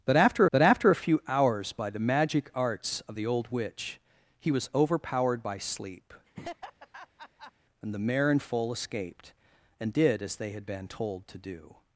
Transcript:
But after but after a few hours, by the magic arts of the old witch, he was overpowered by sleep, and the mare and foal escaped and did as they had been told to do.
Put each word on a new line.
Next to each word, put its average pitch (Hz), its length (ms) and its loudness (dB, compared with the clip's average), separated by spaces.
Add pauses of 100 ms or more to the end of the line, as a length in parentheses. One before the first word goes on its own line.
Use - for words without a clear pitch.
But 131 120 4
after 208 340 6
but 135 120 6
after 185 280 6
a 175 60 6
few 160 320 2
hours, 131 440 2
by 104 180 -6
the 104 100 -6
magic 139 540 0
arts 123 540 -4
of 107 80 -12
the 107 120 -4
old 120 240 -2
witch, - 480 -6 (400)
he 160 140 0
was 131 220 0
overpowered 127 680 0
by 101 160 -6
sleep, - 540 -12 (1700)
and 107 140 -8
the 101 40 -6
mare 131 320 0
and 143 120 2
foal 117 300 -4
escaped - 600 -10 (460)
and 110 140 -4
did 135 280 2
as 98 160 -8
they 107 140 -6
had 101 160 -12
been 95 220 -10
told 98 400 -8
to - 100 -18
do. 85 380 -14 (180)